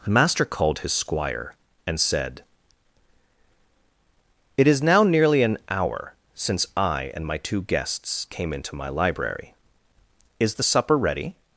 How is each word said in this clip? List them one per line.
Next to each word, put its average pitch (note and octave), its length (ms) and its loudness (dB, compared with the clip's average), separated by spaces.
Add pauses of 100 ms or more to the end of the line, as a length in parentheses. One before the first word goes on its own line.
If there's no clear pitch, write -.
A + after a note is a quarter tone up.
The G2+ 80 -2
master C#3 340 4
called D#2 340 0
his F2 140 -4
squire C#2 600 -6 (300)
and D#2+ 140 -4
said," C2 440 -2 (2250)
It C3+ 100 6
is C#3+ 140 4
now F3 220 6
nearly D#3 400 4
an A2 140 2 (120)
hour - 460 -4 (200)
since - 320 -4 (100)
I D2 380 -2
and D#2+ 100 -6
my D#2 120 -4
two G2 260 -4
guests - 640 -4
came E2 240 -4
into C#2+ 220 -10
my C#2 140 -8
library. C#2+ 680 -4 (840)
Is A2 160 0
the B2 80 -4
supper C#3 360 2
ready E2 380 -2 (220)